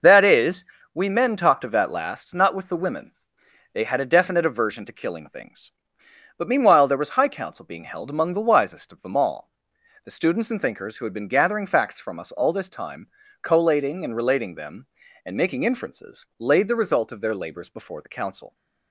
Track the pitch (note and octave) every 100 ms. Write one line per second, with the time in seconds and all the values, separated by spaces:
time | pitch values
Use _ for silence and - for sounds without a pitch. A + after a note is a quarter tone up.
0 | E3+ G3+ G3 C#3 C3+ F#3 - _ _ D#3
1 | G3 G#3 B3 G#3 E3+ C3+ B2 G#2+ F#2+ F2
2 | E2 - - F3 F#3+ F#3+ F#3 F3 F3 F2+
3 | - _ _ _ _ _ _ - A2 B2+
4 | C3 E3+ E3+ F3 D#3+ A2+ A2 A2 G2+ -
5 | A#2 E2 D2+ C#2 - - - _ _ _
6 | _ _ _ _ E3 C4+ A3+ D#3+ C#3 C3+
7 | D3 - C#4+ - F#2 - F2+ E2+ E2 E2
8 | A#2 D3 E3+ F3+ A3+ F#3+ G2+ E2 - F#2
9 | F#2+ A#2+ A#2+ C2+ _ _ _ _ _ _
10 | - - D#3+ F3+ A3 A3 C3 G2+ G2+ -
11 | A2+ G2+ G2+ B2+ F3 G#3 G2 D3+ G#2+ -
12 | - E2+ F2 - C3+ F#3 F3+ - D#2+ C#2+
13 | F#2+ _ _ _ - E3+ E3+ D3 C#3 F3
14 | D3 A2+ A#2+ C3+ G2+ D#2 D2+ F#2 C3+ _
15 | _ _ - G2+ F3+ C3 F#3+ B3+ C#2+ -
16 | - - - _ A#2 D#3+ G3+ A#3 G3+ C3+
17 | A2+ G#2+ A2 G#2 E2 D#2 D#2+ A2+ - D#2
18 | - - G2 - - _ _ _ _